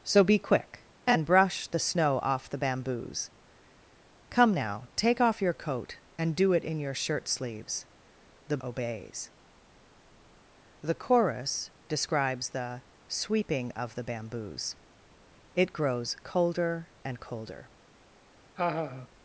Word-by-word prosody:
So 200 Hz, -1 st, +8 dB
be 210 Hz, +2 st, +6 dB
quick -, -, 0 dB, 0.2 s
and 245 Hz, -11 st, +5 dB
brush 190 Hz, +2 st, +6 dB
the 165 Hz, -, -1 dB
snow 150 Hz, -6 st, +3 dB
off 135 Hz, -1 st, 0 dB
the 140 Hz, -, -5 dB
bamboos. 130 Hz, -3 st, -3 dB, 1.0 s
Come 245 Hz, -3 st, +7 dB
now, 110 Hz, -, -3 dB
take 240 Hz, +3 st, +4 dB
off 225 Hz, -3 st, +4 dB
your 180 Hz, -3 st, +3 dB
coat 135 Hz, -8 st, -6 dB, 0.2 s
and 165 Hz, -1 st, 0 dB
do 190 Hz, +2 st, +5 dB
it 170 Hz, -, +3 dB
in 160 Hz, 0 st, -3 dB
your 140 Hz, -2 st, -4 dB
shirt 150 Hz, +4 st, -1 dB
sleeves. 125 Hz, -4 st, -3 dB, 0.6 s
(The 150 Hz, -, 0 dB
obeys. 120 Hz, -4 st, -6 dB, 1.5 s
The 165 Hz, +2 st, -1 dB
CHORUS 205 Hz, -, +2 dB, 0.2 s
describes 135 Hz, -5 st, 0 dB
the 125 Hz, -1 st, -6 dB, 0.3 s
"sweeping 160 Hz, -, -1 dB
of 115 Hz, -1 st, -7 dB
the 125 Hz, -, -6 dB
bamboos" 115 Hz, -2 st, -6 dB, 0.8 s
It 185 Hz, +1 st, +3 dB
grows 125 Hz, -6 st, -1 dB
colder 170 Hz, -1 st, 0 dB
and 130 Hz, -3 st, -6 dB
colder.) 110 Hz, -2 st, -11 dB
140 Hz, 120 wpm, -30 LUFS, 125-175 Hz, 1.5 s, So